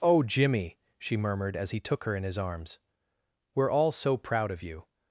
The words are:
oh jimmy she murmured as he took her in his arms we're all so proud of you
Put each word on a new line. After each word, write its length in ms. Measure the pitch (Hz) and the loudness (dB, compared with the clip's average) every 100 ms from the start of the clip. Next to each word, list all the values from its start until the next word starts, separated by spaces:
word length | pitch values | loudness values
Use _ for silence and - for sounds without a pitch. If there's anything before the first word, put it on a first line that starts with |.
oh 220 | 175 170 | 6 4
jimmy 540 | 120 131 139 117 85 - _ _ | 4 4 4 2 -2 -12 _ _
she 200 | - 110 | -4 0
murmured 380 | 104 98 98 | 0 0 -2
as 160 | 92 98 | -2 -4
he 80 | 110 | -4
took 240 | - 143 | -4 -4
her 120 | 113 | -2
in 80 | 101 | -2
his 140 | 95 92 | -2 -4
arms 420 | 92 85 82 - _ _ _ _ _ _ _ | -4 -6 -10 -12 _ _ _ _ _ _ _
we're 160 | - 135 | -2 0
all 200 | 143 156 | 2 2
so 260 | - 143 127 | 0 0 -2
proud 340 | - 113 107 | -2 -2 -2
of 120 | 90 | -4
you 220 | 87 80 - _ _ | -8 -12 -16 _ _